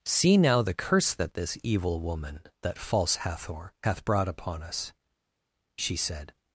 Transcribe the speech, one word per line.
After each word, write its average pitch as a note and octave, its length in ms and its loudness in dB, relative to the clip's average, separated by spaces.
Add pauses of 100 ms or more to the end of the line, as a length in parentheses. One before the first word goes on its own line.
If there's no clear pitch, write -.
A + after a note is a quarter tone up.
"See F#3+ 320 6
now C3 240 6
the G2 120 0
curse - 400 2
that E2 200 -2
this F2 300 -4
evil F2+ 360 0
woman, D#2 420 -4 (200)
that F2 160 -4
False - 400 0
Hathor, E2+ 560 -8 (100)
hath G2+ 220 -2
brought G2 240 2
upon E2+ 340 -8
us," - 300 -10 (840)
she - 180 -4
said. D2+ 380 -6 (200)